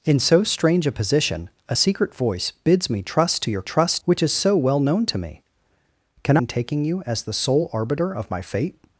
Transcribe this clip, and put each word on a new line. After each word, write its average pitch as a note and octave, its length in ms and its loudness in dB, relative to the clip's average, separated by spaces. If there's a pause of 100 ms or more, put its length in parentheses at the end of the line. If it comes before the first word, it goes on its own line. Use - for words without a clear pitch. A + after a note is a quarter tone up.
In D3 140 4
so E3+ 260 4
strange E3 440 2
a C3+ 40 2
position, G2+ 600 -2 (180)
a - 60 -2
secret - 420 0
voice G#2 380 -2 (100)
bids F3+ 260 2
me G#2 140 -2
trust - 400 -2
to - 80 -4
your F#2+ 120 -4
trust, - 420 -2
which F3 160 2
is D#3 120 0
so G3+ 220 2
well C#3 240 2
known E3 280 2
to - 100 -4
me. F2 240 -8 (840)
Can C#3 160 4
in B2 80 0
taking D3 360 -2
you F3 220 -2
as A#2 180 -4
the G#2+ 120 -8
sole D3+ 400 0
arbiter C#3 360 -2
of G2 200 -8
my F2+ 100 -4
fate? A2 400 -6 (180)